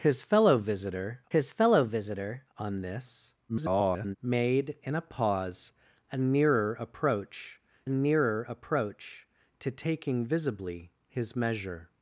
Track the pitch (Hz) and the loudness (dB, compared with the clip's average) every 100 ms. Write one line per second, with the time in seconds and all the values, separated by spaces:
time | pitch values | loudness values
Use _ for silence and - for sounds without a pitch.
0 | 156 131 - 214 220 123 101 98 98 92 | 4 2 4 6 8 6 4 -2 -2 -4
1 | 98 120 _ 160 143 - 226 196 117 110 | -4 -8 _ 0 0 2 6 6 4 -2
2 | 101 98 98 127 _ - 107 98 92 107 | -4 -6 -6 -8 _ -8 -6 -4 -6 -8
3 | 127 - - _ _ 113 113 95 98 90 | -10 -18 -20 _ _ -4 0 2 2 0
4 | 101 98 123 120 120 131 135 - - 156 | -4 -6 -2 0 2 0 -2 -10 -6 -6
5 | - - 110 98 92 92 - _ _ _ | -6 -2 0 0 -4 -8 -16 _ _ _
6 | _ 131 131 139 151 123 104 117 113 - | _ -2 0 4 4 4 2 -4 -10 -2
7 | 147 107 98 - - - _ _ 131 135 | 0 0 -4 -14 -18 -20 _ _ -4 0
8 | 143 156 127 107 123 120 - 151 104 - | 2 2 2 0 -6 -12 -4 -2 -2 -6
9 | - - _ _ _ _ 135 - 160 160 | -18 -20 _ _ _ _ -8 -4 -4 -4
10 | - 123 117 165 151 101 92 87 87 _ | -2 -2 0 0 -2 -4 -8 -8 -14 _
11 | _ 127 113 123 117 110 95 85 82 _ | _ -6 -4 -2 0 -2 -6 -10 -14 _